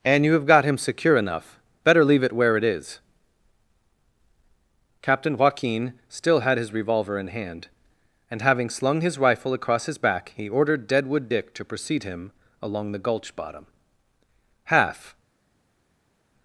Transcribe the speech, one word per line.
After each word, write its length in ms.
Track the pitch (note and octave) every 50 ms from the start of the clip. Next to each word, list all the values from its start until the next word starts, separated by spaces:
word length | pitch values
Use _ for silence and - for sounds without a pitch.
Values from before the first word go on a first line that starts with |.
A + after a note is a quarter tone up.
| _
"And 220 | C3 C#3 D3 D3
you 80 | D3+ D#3+
have 140 | D#3+ C#3
got 180 | C#3+ D#3+ D3+ C3+
him 140 | D3 C#3 B2+
secure 360 | - - - - - E3 D3+
enough. 460 | A#2+ G#2 F#2+ E2+ D#2+ - - - _ _ _ _ _ _
Better 200 | D#3 E3+ E3+ D3+
leave 200 | C#3 C#3+ C#3 B2+
it 100 | B2 G#2+
where 240 | A#2 B2 A#2 A2
it 60 | G#2+ A2
is." 380 | A2+ F#2+ D#2 - - - - _ _ _ _ _ _ _ _ _ _ _ _ _ _ _ _ _ _ _ _ _ _ _ _ _ _ _ _ _ _ _ _ _ _ _ _ _ _ _ _
Captain 360 | - - C3+ C3 - D#3+ C#3+
Joaquin 560 | A2 C3+ C#3+ - - - A#2+ A2+ A2+ A#2+ B2+ B2 _ _ _
still 300 | - - - E3 E3 C#3
had 180 | A2 C3 C3
his 160 | A#2 A#2 G#2+ G#2
revolver 460 | A2 G#2 G#2+ A2+ A2 G2+ G2 G2+ G2
in 80 | G2
hand, 400 | F#2 G2 A#2 G2+ F2 E2+ E2+ F2 _ _ _ _ _ _ _ _ _ _ _ _ _
and 120 | A#2+ A2
having 280 | A2 C3+ C3 A#2+ A#2+ A2+
slung 320 | - - C3 C3 D3 D#3+
his 180 | E3 F3+ D#3 C#3
rifle 340 | C3+ B2+ A#2 - - C3 C3
across 320 | A#2 - - A#2 A#2 -
his 120 | - D3
back 360 | - - A2 F#2+ F2+ - - _
he 140 | - G#2+ G#2
ordered 380 | G#2+ C3+ D3+ C#3+ D3+ C#3 A2
Deadwood 420 | G2+ C3 C#3 C#3 C3 C#3+ D3+ C3
Dick 260 | A2 A#2+ G#2 - - _
to 100 | - G#2
precede 400 | _ A2 G2+ - - D#3 C#3 A2
him 260 | G2 F2+ F2 F2 G2+ _ _ _ _ _ _
along 320 | - G#2+ G#2 G#2 G#2 G#2
the 60 | G2+ G2
gulch 360 | F#2+ A#2+ A2+ G#2 - - _
bottom. 320 | - D#2 D#2+ - D2+ D2+ _ _ _ _ _ _ _ _ _ _ _ _ _ _ _ _ _ _ _ _
Half 500 | - E3 D3+ G#2+ E2 - - - - - _ _ _ _ _ _ _ _ _ _ _ _ _ _ _ _ _ _ _ _ _ _ _ _ _